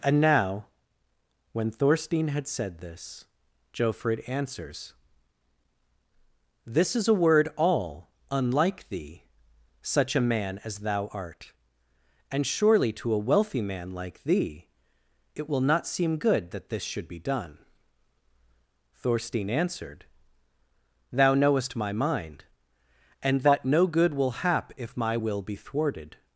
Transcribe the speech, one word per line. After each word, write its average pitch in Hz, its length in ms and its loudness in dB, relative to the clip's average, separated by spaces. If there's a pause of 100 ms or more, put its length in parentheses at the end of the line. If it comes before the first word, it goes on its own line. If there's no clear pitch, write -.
And 143 160 4
now, 107 460 2 (840)
when 110 180 -2
Thorstein 156 600 0
had 143 180 -4
said 95 320 -6
this, - 460 -14 (460)
Jofrid 113 560 -2
answers, 123 680 -8 (1700)
"This 135 300 0
is 220 120 0
a 226 60 6
word 160 420 6
all 98 540 0 (220)
unlike 135 580 0
thee, 80 360 -10 (560)
such - 340 0
a 131 60 4
man 107 420 0
as 101 160 -10
thou 101 340 -2
art, 87 400 -12 (800)
and 139 160 0
surely 196 460 4
to 117 200 -2
a 107 120 0
wealthy 147 360 2
man 92 320 -6
like 90 300 -8
thee 120 460 -2 (680)
it 151 140 -8
will 139 120 0
not 139 260 2
seem 160 300 -2
good 139 340 0
that - 180 -10
this 107 140 -4
should 92 260 -8
be 85 100 -10
done." 90 400 -6 (1400)
Thorstein 113 560 -2
answered: 123 540 -4 (1080)
"Thou 135 240 4
knowest 139 420 2
my 104 160 -2
mind, 107 520 -4 (760)
and 135 220 0
that 143 220 4
no 156 220 4
good 160 280 2
will 131 280 -2
hap 170 340 -2
if 117 200 -10
my 113 200 0
will 110 260 -2
be 101 140 -6
thwarted." 117 640 -6 (200)